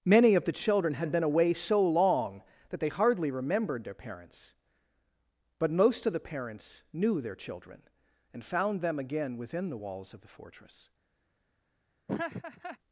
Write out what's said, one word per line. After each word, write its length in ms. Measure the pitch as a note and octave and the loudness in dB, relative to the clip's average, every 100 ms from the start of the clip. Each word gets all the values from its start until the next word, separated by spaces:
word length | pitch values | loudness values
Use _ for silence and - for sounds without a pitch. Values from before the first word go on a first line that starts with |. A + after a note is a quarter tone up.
Many 280 | F3+ G#3+ A#3+ | 8 8 8
of 120 | F#3+ | 6
the 60 | F3 | 2
children 440 | - - G3+ E3 | -2 0 2 0
had 160 | C3 D#3+ | -2 -2
been 120 | E3+ | 0
away 300 | D#3+ D3+ E3+ | 2 4 2
so 280 | F3 - G#3 | 0 0 2
long 600 | F#3 D#3+ F#3+ C#3+ G#2+ G2 - _ _ | 4 4 4 2 -2 -8 -20 _ _
that 100 | - | -4
they 100 | D3+ | -4
hardly 400 | E3 A#3 G#3+ D3+ | 2 2 2 -2
remembered 540 | C3 C3 G3+ G3 B2 | -2 -2 -2 -2 -4
their 100 | G2+ | -8
parents, 600 | G2 A#2 F2 F2 - - _ _ _ _ _ _ _ _ _ _ _ | -12 -12 -12 -14 -20 -20 _ _ _ _ _ _ _ _ _ _ _
but 100 | D#3+ | 0
most 380 | E3+ A3+ A#3+ A3+ | 4 4 4 -2
of 60 | |
the 60 | E3 | -4
parents 600 | - C#3+ A#2+ G#2+ - - _ | -8 -10 -10 -12 -16 -20 _
knew 300 | D#3 A3 F3+ | -2 0 0
their 140 | A#2 | -4
children, 480 | F#2 - F2+ - - _ _ _ _ _ | -8 -10 -12 -14 -20 _ _ _ _ _
and 100 | A#2+ | -16
found 380 | - F3 G3+ G3+ | -4 -2 -2 -2
them 160 | E3+ D3+ | -2 -4
again 400 | B2+ D3+ C#3 A#2+ | -4 -4 -4 -6
within 320 | A#2+ E3+ F#3+ | -8 -6 -6
the 80 | A#2+ | -6
walls 380 | G2+ F#2+ F#2+ | -8 -10 -12
of 80 | G2 | -18
the 60 | - | -20
fortress. 640 | - G#2 - A2 - - _ _ _ _ _ _ _ _ _ _ _ - D#4 E4 - E4 - F4+ C#4 _ | -20 -20 -20 -20 -20 -20 _ _ _ _ _ _ _ _ _ _ _ -6 -4 -4 -8 -14 -14 -16 -16 _